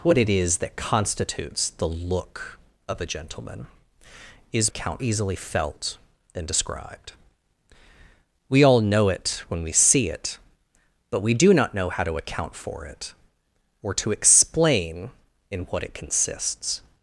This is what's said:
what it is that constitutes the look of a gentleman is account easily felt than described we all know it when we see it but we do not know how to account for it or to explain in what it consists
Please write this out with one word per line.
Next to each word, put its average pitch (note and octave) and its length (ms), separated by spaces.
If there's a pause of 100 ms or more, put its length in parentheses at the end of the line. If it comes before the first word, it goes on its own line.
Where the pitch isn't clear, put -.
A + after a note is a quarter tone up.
what E3+ 140
it A2 120
is F2+ 280
that - 180
constitutes - 920
the - 180
look E2+ 720 (300)
of F#2+ 120
a F2 40
gentleman - 640 (840)
is A2+ 200
account - 360
easily G#2 340
felt - 640 (380)
than - 100
described - 680 (1400)
we C3+ 140
all B2+ 180
know G#2 280
it - 400
when E2+ 140
we D#2+ 100
see A2+ 380
it - 260 (720)
but G2 140
we A2+ 100
do F3+ 220
not B2 180
know F#2 160
how F2+ 140
to E2 160
account - 360
for - 300
it - 300 (680)
or G2 140
to - 160
explain A2 1000 (420)
in F#2 100
what F2 220
it - 120
consists - 880 (200)